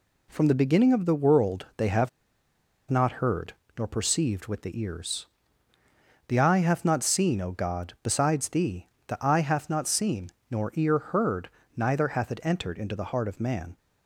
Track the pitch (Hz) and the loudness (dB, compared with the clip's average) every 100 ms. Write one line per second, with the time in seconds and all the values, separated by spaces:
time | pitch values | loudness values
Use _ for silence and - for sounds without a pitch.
0 | _ _ _ - 156 131 135 165 254 247 | _ _ _ 0 2 4 4 4 4 4
1 | 170 151 143 151 101 95 - - 110 107 | 2 2 6 6 4 -2 -10 -2 0 2
2 | 127 _ _ _ _ _ _ _ - 127 | 0 _ _ _ _ _ _ _ -2 2
3 | 127 - 127 85 85 - _ - 110 113 | 2 0 -2 -2 -6 -16 _ -8 -4 -2
4 | - - 151 98 - 104 101 113 104 85 | -2 0 0 -2 -6 -8 -6 -6 -6 -8
5 | 90 - - _ _ _ _ _ _ _ | -8 -8 -10 _ _ _ _ _ _ _
6 | _ _ - 120 147 185 170 170 170 151 | _ _ -2 4 4 4 2 2 2 0
7 | - - 190 104 90 90 87 87 87 - | 0 0 0 0 -4 -4 -4 -4 -8 -8
8 | 117 - 143 156 - 156 165 90 - _ | -4 0 2 0 -2 -2 -4 -6 -14 _
9 | - 110 135 160 147 151 - 156 - - | -10 -4 0 2 2 -2 0 -4 -2 -2
10 | 208 110 90 _ _ 113 107 - 156 151 | -2 -4 -8 _ _ -4 -2 0 2 2
11 | - 185 214 92 - _ _ - 113 143 | 0 0 0 -2 -6 _ _ -2 0 0
12 | 147 127 110 117 160 180 92 85 95 98 | 0 0 -4 -4 -2 -2 -4 -6 -6 -6
13 | 95 127 107 - 120 113 85 90 _ _ | -4 -2 -2 -4 -4 -4 -6 -14 _ _